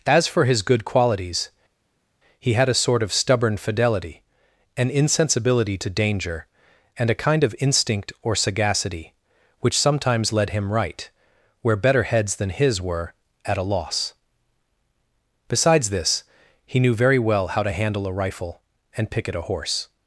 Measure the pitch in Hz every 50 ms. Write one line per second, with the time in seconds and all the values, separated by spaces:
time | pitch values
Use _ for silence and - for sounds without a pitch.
0 | _ 135 139 170 165 - - 180 143 123 127 110 - - 127 117 - - - 131
1 | 123 123 110 95 92 90 85 - - - _ _ _ _ _ _ _ _ _ _
2 | _ _ _ _ _ _ _ _ - 127 107 117 135 127 117 - - - 123 117
3 | 110 98 - - - - 131 117 120 113 107 98 - - 110 110 120 120 110 95
4 | - 107 90 - _ _ _ _ _ _ _ _ _ _ _ - 123 131 139 139
5 | 147 147 - - 160 139 - 123 107 123 127 120 110 101 98 90 - 104 87 -
6 | 107 107 104 95 - 87 82 80 - _ _ _ _ _ _ _ _ _ _ -
7 | 120 113 113 - - 151 156 160 147 113 104 - 131 139 135 - - - 113 101
8 | - - - _ - 117 107 - - 110 98 110 104 104 98 - - 101 90 82
9 | 80 - _ _ _ _ _ _ _ _ _ _ - 123 - - - 147 147 143
10 | - 131 120 113 110 - 110 107 104 98 95 107 101 98 104 113 101 78 - -
11 | - - _ _ _ _ _ _ _ _ _ _ - 117 107 101 95 127 135 127
12 | 104 - 123 113 104 98 - - 107 95 90 - 143 139 113 92 92 90 87 85
13 | 85 - _ _ _ _ _ _ _ - 101 95 90 98 104 90 78 - - -
14 | - - _ _ _ _ _ _ _ _ _ _ _ _ _ _ _ _ _ _
15 | _ _ _ _ _ _ _ _ _ _ 120 113 - 170 165 160 123 104 98 92
16 | 80 - - - - _ _ _ _ _ _ _ _ _ - 127 127 123 117 104
17 | 123 131 135 127 113 110 107 101 92 87 - 110 104 104 95 95 110 107 101 104
18 | 98 95 92 98 95 95 - - 92 85 - _ _ _ _ _ _ _ _ -
19 | 110 - - 117 - - 90 85 82 - 98 78 73 - - - - _ _ _
20 | _